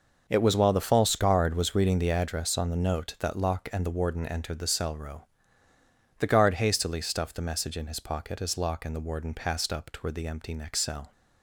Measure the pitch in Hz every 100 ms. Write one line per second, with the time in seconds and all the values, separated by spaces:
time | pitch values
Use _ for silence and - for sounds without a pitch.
0 | _ _ _ 107 110 101 101 95 - 117
1 | 110 - 98 95 82 82 87 98 95 92
2 | 87 85 87 82 87 - 87 87 92 85
3 | - - 80 95 95 92 - 98 87 87
4 | 87 85 82 85 - 80 85 - 82 76
5 | 73 73 _ _ _ _ _ _ _ _
6 | _ _ 110 113 104 87 110 - 85 82
7 | - - 80 - 85 80 - 82 78 80
8 | - 76 - 90 92 - 85 80 80 80
9 | 80 80 80 78 87 80 - 80 - -
10 | 85 78 80 80 - 80 76 - - 76
11 | 69 _ _ _